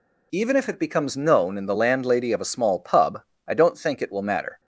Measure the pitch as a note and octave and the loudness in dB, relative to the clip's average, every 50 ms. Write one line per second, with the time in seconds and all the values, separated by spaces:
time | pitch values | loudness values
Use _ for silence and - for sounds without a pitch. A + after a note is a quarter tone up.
0 | _ _ _ _ _ _ - F3+ A3+ A#3 C4+ C4+ C4 - F3 - E3 D3+ - E3 | _ _ _ _ _ _ -4 -4 -2 0 0 0 0 -2 -4 -4 -6 -2 -2 -2
1 | D3 C3+ - C3+ C#3+ D#3+ D3+ A2 F2 F#2 G2 G2+ G2 G2 G2 G#2 A2+ A#2+ B2+ C3 | -2 -2 -6 -2 2 4 4 4 4 0 -4 -6 -4 -4 0 0 2 2 2 0
2 | B2+ B2+ B2 B2 B2 A#2+ G#2+ F2+ F#2+ - - - A#2+ G#2 F#2 F2+ - - - D3+ | 0 0 0 0 2 -2 -2 -2 -4 -8 -4 0 0 0 0 0 -2 2 4 4
3 | E2 - - A#2+ _ _ _ _ _ - A2 B2 E3 E3+ - - - D#3+ C3+ - | 4 4 -2 -10 _ _ _ _ _ -4 2 4 4 2 2 -2 -4 -4 -4 -4
4 | - - G2 G2 G2 G#2 G2 D#2+ - - - _ _ | -6 -6 -4 -4 -2 -2 -4 -4 -4 -8 -14 _ _